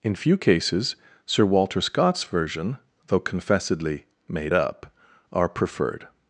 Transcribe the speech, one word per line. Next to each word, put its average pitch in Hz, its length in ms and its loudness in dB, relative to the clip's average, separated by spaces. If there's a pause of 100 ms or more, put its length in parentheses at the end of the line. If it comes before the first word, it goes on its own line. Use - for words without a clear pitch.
In 104 120 0
few 175 240 2
cases 95 600 2 (300)
Sir - 180 2
Walter 95 360 2
Scott's 175 440 0
version, 82 540 -4 (300)
though 95 120 2
confessedly 82 840 -2 (220)
"made 80 260 -2
up," - 400 -2 (400)
are 90 160 2
preferred. - 600 -4 (220)